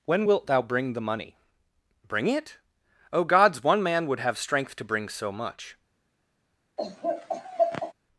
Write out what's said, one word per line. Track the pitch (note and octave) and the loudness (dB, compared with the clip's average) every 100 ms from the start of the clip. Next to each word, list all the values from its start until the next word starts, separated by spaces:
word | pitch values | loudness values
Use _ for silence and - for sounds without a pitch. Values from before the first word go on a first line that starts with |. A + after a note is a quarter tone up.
"When | - F3+ | 0 2
wilt | G#3 G3+ - | 4 2 4
thou | C3 | 2
bring | A#2 B2 C3 | 2 -2 -2
the | A#2 | -4
money?" | A2 A2 - _ _ _ _ _ _ _ _ | -4 -4 -6 _ _ _ _ _ _ _ _
"Bring | G#2+ D#3 | -2 0
it? | C#4+ D4+ - _ _ _ _ _ | -2 -6 -20 _ _ _ _ _
O | D#3+ | -2
gods, | E3+ F3+ G3+ C#3 | 4 6 6 4
one | D3 G3+ | 2 2
man | F3+ E3+ D#3+ | 2 0 0
would | B2 | 0
have | B2 A2 | -2 -2
strength | - C#3+ C3+ - | -2 -2 -2 -10
to | |
bring | G#2+ G#2+ G#2 | -4 -4 -4
so | - G#2 | -6 -8
much. | G2+ A2+ - - - _ _ _ _ _ _ _ _ _ - G3 - E5+ - - E5+ F#5+ F5+ E5+ E5+ - _ _ | -6 -8 -10 -18 -20 _ _ _ _ _ _ _ _ _ -10 -10 -6 -4 -4 -6 -10 -8 0 0 0 -8 _ _